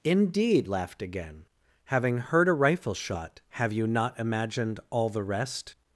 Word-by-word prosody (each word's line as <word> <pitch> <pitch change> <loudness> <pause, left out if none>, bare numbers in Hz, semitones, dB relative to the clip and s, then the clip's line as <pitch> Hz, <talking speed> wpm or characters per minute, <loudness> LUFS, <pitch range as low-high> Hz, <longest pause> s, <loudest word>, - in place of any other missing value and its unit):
Indeed," 200 - +4
laughed 95 -2 -5
again, 85 -5 -9 0.4
"having 125 -2 +1
heard 165 +8 +4
a 180 - +6
rifle 140 - +3
shot 85 -2 -7
have 115 -2 -1
you 110 +1 -1
not 115 +2 0
imagined 110 -1 -2
all 115 -2 +1
the 110 -1 -4
rest? 120 +6 -4
115 Hz, 150 wpm, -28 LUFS, 100-135 Hz, 0.4 s, a